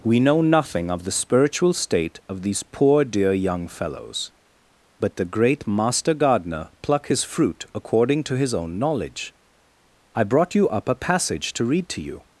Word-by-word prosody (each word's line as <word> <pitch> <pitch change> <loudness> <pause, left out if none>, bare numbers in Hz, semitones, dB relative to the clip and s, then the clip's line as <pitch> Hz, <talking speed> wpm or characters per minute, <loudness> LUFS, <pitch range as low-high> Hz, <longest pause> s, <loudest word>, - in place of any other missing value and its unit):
"We 115 +1 +4
know 145 +5 +5
nothing 155 - +2
of 90 0 -4
the 95 - -6
spiritual 145 - +3
state 80 - -1
of 95 -1 -9
these 100 +1 -2
poor 145 +1 +4
dear 100 -5 +1
young 90 -2 -2
fellows, - - -7 0.7
but - - -2
the 95 - -2
great 115 +11 +1
Master 115 +9 +1
Gardener 105 - 0
pluck 145 0 -1
His - - +2
fruit - - -2
according 140 +7 +1
to 130 -1 -3
His 130 -1 0
own 85 -1 -5
knowledge. - - -3 0.8
I 115 - +3
brought 150 - +2
you 205 -1 +5
up - - -4
a 130 - +2
passage 180 +5 -1
to 120 - -1
read 170 +9 0
to 90 - -6
you." 75 - -11
120 Hz, 175 wpm, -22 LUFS, 95-145 Hz, 0.8 s, know